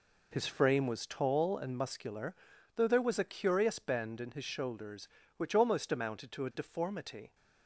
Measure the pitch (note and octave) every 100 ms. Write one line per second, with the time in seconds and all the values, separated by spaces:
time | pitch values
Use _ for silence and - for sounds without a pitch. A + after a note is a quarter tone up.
0 | _ _ _ C3 - - C3 C#3 C3 A2+
1 | - - C#3 C#3+ E3+ G3+ C3+ B2+ C3 -
2 | A#2+ G#2 C3+ - - - _ - A3+ A#3+
3 | A#3+ G#3 F#3 - G3 F#3 A3 - - B2
4 | A2 A2+ B2 C#3 - - C3 A2 G#2 G#2
5 | - - _ _ E3 G#3 A#3+ F3+ - C3
6 | A2+ G#2 - - B2+ - - - F3 G3+
7 | - A2 G#2+ _ _ _